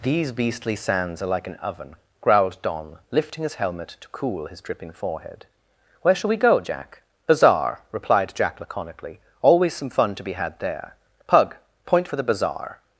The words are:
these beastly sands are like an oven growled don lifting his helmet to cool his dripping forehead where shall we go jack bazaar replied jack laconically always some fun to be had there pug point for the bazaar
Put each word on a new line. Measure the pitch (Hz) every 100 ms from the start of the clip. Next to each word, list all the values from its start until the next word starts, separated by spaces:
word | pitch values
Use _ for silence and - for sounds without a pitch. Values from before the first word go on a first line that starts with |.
these | 127 160 147
beastly | 120 120 117 113
sands | 104 - 95 90 85
are | 92
like | 92 95
an | 87
oven | 95 85 69 - _ _
growled | - 104 95 -
don | 92 80 78 - _
lifting | 131 151 -
his | 156 -
helmet | 98 87 82 -
to | -
cool | - 135 92 76
his | 80
dripping | - 85 85
forehead | - 95 80 - - - _ _ _ _ _
where | 170 185
shall | 208
we | 220
go | 240 143
jack | 90 71 69 - _ _ -
bazaar | 151 135 85 64 57 _
replied | 104 - 107 95
jack | - 92 -
laconically | 85 - 82 80 76 - _ _
always | 131 175 175
some | - 135
fun | - 107
to | 98
be | 98
had | 90 85 -
there | 98 76 - _ _ _ -
pug | 170 104 - _ _
point | - 175
for | 180 139
the |
bazaar | 120 101 90 71 71 - _